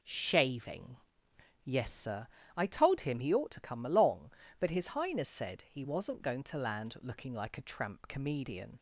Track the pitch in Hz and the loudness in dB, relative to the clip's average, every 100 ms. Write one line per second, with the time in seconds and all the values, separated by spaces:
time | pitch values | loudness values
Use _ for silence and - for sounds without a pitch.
0 | - - - 175 131 120 - - - 123 | -6 -4 4 6 4 0 -8 -12 -14 -18
1 | _ _ _ - - _ - 127 113 - | _ _ _ -20 -20 _ -2 0 2 2
2 | 110 101 117 - - - 190 - 349 381 | 2 -2 -8 -18 -12 -4 -2 6 6 6
3 | 143 120 139 220 - - - 117 123 185 | 0 -2 2 2 2 -8 -8 -6 2 6
4 | 170 92 - - - - 180 180 175 285 | 6 4 -10 -20 -20 -2 0 2 0 0
5 | 370 285 135 - 104 92 - 143 135 160 | -2 0 -2 -2 -6 -8 -12 -10 -4 -2
6 | 196 - 139 127 139 156 120 104 110 - | -2 -4 -4 -2 -4 -2 -2 -2 -6 -8
7 | 123 - 131 117 107 - - - 107 98 | -10 -8 -6 -6 -6 -6 -12 -2 -2 -2
8 | - 139 139 147 131 92 104 - | -8 -2 0 0 -2 -6 -8 -12